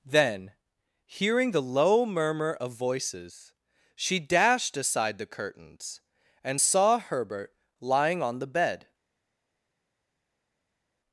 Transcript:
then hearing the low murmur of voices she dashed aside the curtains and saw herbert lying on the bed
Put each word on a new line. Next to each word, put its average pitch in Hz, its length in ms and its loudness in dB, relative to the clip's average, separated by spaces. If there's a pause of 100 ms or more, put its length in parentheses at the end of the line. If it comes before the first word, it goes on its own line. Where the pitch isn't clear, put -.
then 120 480 0 (520)
hearing 240 460 0
the 160 100 0
low 156 440 4
murmur 156 480 -2
of 127 180 -8
voices 120 800 -8 (420)
she - 240 -2
dashed 185 560 2
aside 113 420 -2
the 104 100 -10
curtains - 760 -12 (420)
and 135 180 -2
saw 208 400 4
herbert 104 540 -6 (260)
lying 143 420 2
on 123 180 -4
the 135 80 -4
bed 131 420 -2 (2250)